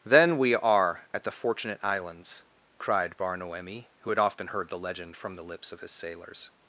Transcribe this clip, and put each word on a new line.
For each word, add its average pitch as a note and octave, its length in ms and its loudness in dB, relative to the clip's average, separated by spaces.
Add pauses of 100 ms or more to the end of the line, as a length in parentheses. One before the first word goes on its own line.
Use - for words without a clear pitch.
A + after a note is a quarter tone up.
"Then D#3+ 340 8
we B2+ 180 4
are G2+ 480 4 (100)
at F#2+ 100 -4
the G#2+ 80 -2
Fortunate A2 520 -4
Islands?" F2+ 600 -6 (340)
cried F#2 400 0
Bar F#2 200 -2
Noemi, F2+ 520 -10 (100)
who - 120 -6
had G#2+ 80 2
often G2+ 300 0
heard F#2+ 220 -6
the F2+ 80 -6
legend F2+ 380 -8
from G2 200 -10
the E2+ 80 -14
lips E2+ 280 -12
of F2 100 -14
his F2 100 -12
sailors. - 580 -12 (180)